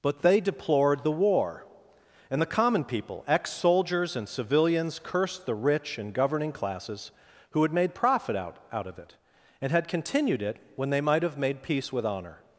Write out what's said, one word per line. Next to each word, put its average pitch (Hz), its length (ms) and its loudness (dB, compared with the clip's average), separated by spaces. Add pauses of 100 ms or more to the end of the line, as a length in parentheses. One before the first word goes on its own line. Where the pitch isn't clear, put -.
But 143 220 -2
they 196 180 6
deplored 143 640 2
the 151 80 2
war, 151 560 0 (640)
and 147 100 0
the 160 60 2
common 226 400 2
people, 101 420 -6
ex 156 240 0
soldiers 175 640 2
and 107 120 -4
civilians, 160 720 0
cursed - 480 -4
the 120 80 -2
rich 143 440 0
and 104 160 -8
governing 151 400 0
classes 98 580 -8 (380)
who 156 140 2
had 156 100 0
made 175 200 2
profit 240 420 2
out 90 240 -6 (120)
out 104 140 -4
of 90 120 -12
it, - 180 -20 (440)
and 135 120 -2
had 170 160 2
continued 175 540 0
it 104 160 -4 (180)
when 135 140 -2
they 143 120 2
might 151 200 2
have 151 160 -2
made 139 240 -2
peace - 300 -4
with 120 140 -2
honor. 92 340 -4 (180)